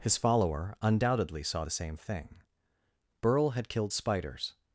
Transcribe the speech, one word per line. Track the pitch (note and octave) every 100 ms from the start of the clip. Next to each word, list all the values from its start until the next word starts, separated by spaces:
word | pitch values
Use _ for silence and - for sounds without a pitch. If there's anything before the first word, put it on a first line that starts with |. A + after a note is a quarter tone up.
His | A#2 -
follower | A#2 A#2 F2+ D2+ F2+ -
undoubtedly | A2 A2 B2 B2+ D#2+ D#2
saw | D2 E2
the | D#2
same | - E2 D#2
thing. | - F#2 - - _ _ _ _ _ _ _ _
Burl | A2+ C#3 D3+
had | B2 A2
killed | A2+ G#2
spiders. | - - G2 D2 B1 - _ _